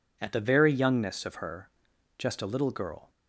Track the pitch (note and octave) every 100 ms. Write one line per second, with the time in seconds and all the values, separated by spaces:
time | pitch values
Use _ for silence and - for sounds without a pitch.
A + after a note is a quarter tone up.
0 | _ _ G#2+ A#2 G#2+ C3+ D#3 C3 C3 B2+
1 | G2+ - F#2+ - F2 E2+ - _ _ _
2 | _ - B2+ - G2 B2+ C#3 - F2+ D2+
3 | C2 _